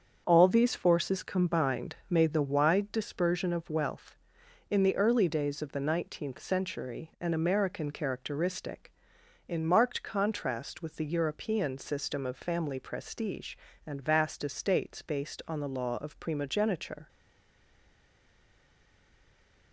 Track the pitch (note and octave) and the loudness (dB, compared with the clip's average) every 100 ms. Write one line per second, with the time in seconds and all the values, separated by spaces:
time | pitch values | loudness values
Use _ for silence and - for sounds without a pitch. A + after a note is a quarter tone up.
0 | _ _ - E3+ F#3 A3+ A#3+ - F3+ E3+ | _ _ 6 8 8 6 4 2 4 4
1 | - F#3+ - F#3 F3 E3 C#3 B2+ - - | 2 -4 -2 0 2 2 2 0 -6 -12
2 | - E3+ D#3+ D#3 C#3 C#3+ D3+ F#3+ G#3 A3+ | 0 4 4 2 2 4 4 4 0 -6
3 | - - F3 F3 F3+ F3 - D3+ C#3+ - | -6 -2 0 0 -2 -2 -2 -2 -2 -4
4 | - _ _ _ - - _ G3+ F#3+ - | -18 _ _ _ -20 -20 _ 2 2 4
5 | G#3+ A#3+ F3 D3+ D3 C#3+ D3 C#3 C#3+ E3 | 2 4 2 2 -2 -4 -6 -2 0 0
6 | - - C#3+ - - F#3 F#3+ - B2+ A#2+ | -2 -8 -8 -8 -2 -2 -2 -6 -8 -8
7 | D#3+ _ E3+ D#3+ E3 G3+ F#3+ F#3+ D3 - | -10 _ -2 0 2 2 0 -2 -6 -4
8 | C#3+ B2+ - C#3+ F3+ F#3 - - - _ | -4 -4 -6 -2 -2 -2 -10 -12 -18 _
9 | _ _ _ _ - E3 D#3+ F#3 B3 - | _ _ _ _ -6 -4 2 4 4 -2
10 | - G3+ G#3 G#3+ C#3 A#2 C#3+ - D#3+ - | -4 0 0 0 -4 -4 -6 -10 -10 -6
11 | D3+ E3 D#3+ - - A3 D3+ C3+ - C#3 | -2 0 -2 -2 -4 -2 -2 -4 -6 -4
12 | - C#3+ C3 B2+ - E3+ D#3 C3+ - B2 | -2 -4 -4 -4 -2 -2 -2 -4 -6 -10
13 | - - A3 C#3+ - - - - - C#3 | -8 -6 -4 -4 -8 -14 -20 -18 -10 -6
14 | C3 D#3 D#3 - C#3+ - - F#3 - - | 2 2 2 -2 -6 -4 2 2 0 -12
15 | - D3 C#3+ - - D#3 C#3+ C3 B2 A#2+ | -4 -4 -4 -10 -6 -4 -2 -2 -2 -2
16 | D3 - - D3 C#3+ G#3 A3 F3 - - | -6 -8 -4 -2 -2 0 0 0 -6 -12
17 | D#3 _ _ _ _ _ _ _ _ _ | -14 _ _ _ _ _ _ _ _ _
18 | _ _ _ _ _ _ _ _ _ _ | _ _ _ _ _ _ _ _ _ _
19 | _ _ _ _ _ _ _ | _ _ _ _ _ _ _